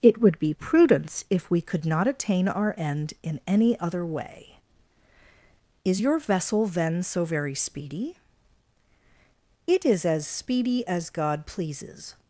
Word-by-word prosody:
"It 225 -2 +8
would 205 -7 +6
be 155 0 0
prudence 325 - +4
if 185 -4 -1
we 170 -1 +3
could 165 0 -5
not 160 +7 +2
attain 205 -9 +1
our 205 +2 -1
end 150 -1 -4
in 155 -6 -6
any 220 +5 +4
other 175 0 -3
way." 155 -3 -9 1.3
"Is 190 +2 +1
your 285 +7 +3
vessel 215 - +1
then 170 -2 -1
so 180 -1 -2
very 145 -4 -3
speedy?" 145 - -5 1.5
"It 365 -1 +3
is 205 - +3
as 155 -3 0
speedy 250 - -1
as 175 -2 -3
God 150 -2 -3
pleases." 155 -8 -9
180 Hz, 140 wpm, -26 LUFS, 155-220 Hz, 1.5 s, It